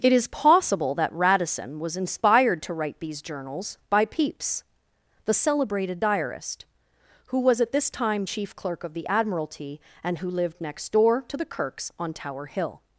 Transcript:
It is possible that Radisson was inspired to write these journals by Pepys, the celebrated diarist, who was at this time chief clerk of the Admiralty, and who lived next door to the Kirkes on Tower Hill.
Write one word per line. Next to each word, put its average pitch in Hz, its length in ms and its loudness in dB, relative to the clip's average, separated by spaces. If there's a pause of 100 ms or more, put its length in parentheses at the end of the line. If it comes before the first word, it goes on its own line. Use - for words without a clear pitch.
It 254 100 6
is 247 160 4
possible 185 680 4
that 160 180 0
Radisson 165 680 0
was 160 160 -4
inspired 208 680 2
to 180 100 -8
write 156 260 -6
these 156 220 -8
journals 139 560 -8 (140)
by 208 140 6
Pepys, - 580 -2 (640)
the 220 80 2
celebrated 202 680 0
diarist, 175 680 -2 (600)
who 262 140 -2
was 247 200 4
at 233 120 2
this 285 180 0
time 214 380 -2
chief - 320 -6
clerk 175 260 -6
of 156 100 -8
the 165 140 -8
Admiralty, 165 720 -2 (240)
and 175 160 -2
who 180 100 -4
lived 175 300 -2
next - 320 -8
door 226 380 4
to 277 80 -8
the 294 80 -6
Kirkes - 520 -8
on 165 160 -6
Tower 143 340 -10
Hill. 151 340 -6 (180)